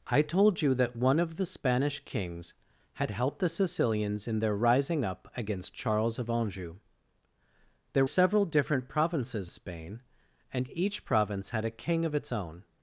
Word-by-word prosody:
I 150 - +5
told 185 +5 +3
you 140 -4 +4
that 125 -1 +1
one 130 +5 +3
of 165 -1 -1
the 190 - 0
Spanish 140 -2 0
kings 85 -6 -6 0.4
had' - - -2
helped; 125 +7 -2
the 180 -3 +2
Sicilians 110 - +1
in 110 -2 -1
their 110 -1 +1
rising 130 +7 +3
up 95 -4 -5
against 105 -6 -4
Charles 110 +1 0
of 120 -1 -4
Anjou. 95 -7 -3 1.1
There 135 -1 +4
several 185 +8 +4
different 145 -6 +1
provinces 135 - -1
Spain, 85 +6 -9 0.5
and 130 +1 -3
each 200 +4 -2
province 105 -2 0
had 110 -1 -1
a 115 0 -6
king 165 0 0
of 150 - -3
its 145 - -2
own. 90 -1 -5
125 Hz, 165 wpm, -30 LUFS, 105-155 Hz, 1.1 s, I